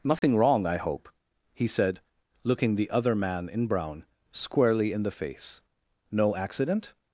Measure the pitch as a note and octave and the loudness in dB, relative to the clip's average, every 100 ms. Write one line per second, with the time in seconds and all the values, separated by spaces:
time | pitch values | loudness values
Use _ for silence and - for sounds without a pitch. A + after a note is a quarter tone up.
0 | C3+ D#3 D#3 A2 B2+ B2 F2 E2+ E2 C#2+ | 0 0 2 4 4 4 0 -2 -4 -6
1 | - _ _ _ _ - A#2+ - F#2+ F#2 | -10 _ _ _ _ -4 -2 2 2 0
2 | _ _ _ _ A2+ B2 A#2+ G#2 G#2 B2 | _ _ _ _ -2 0 2 0 0 0
3 | A#2+ A2 F#2+ F2+ F2 G#2+ A#2+ F#2+ D#2+ D2+ | 0 0 -2 -4 -4 -4 -2 -2 -2 -10
4 | - _ _ - - D3 A#2 A2+ G#2+ G#2+ | -16 _ _ -8 -2 2 4 4 0 -2
5 | G#2 - D2+ C2 - - _ _ _ _ | -4 -6 -10 -6 -10 -10 _ _ _ _
6 | _ G#2+ G#2 F#2 F#2+ - C3+ G#3 - _ | _ 0 0 0 -6 -4 -2 -2 -6 _
7 | _ | _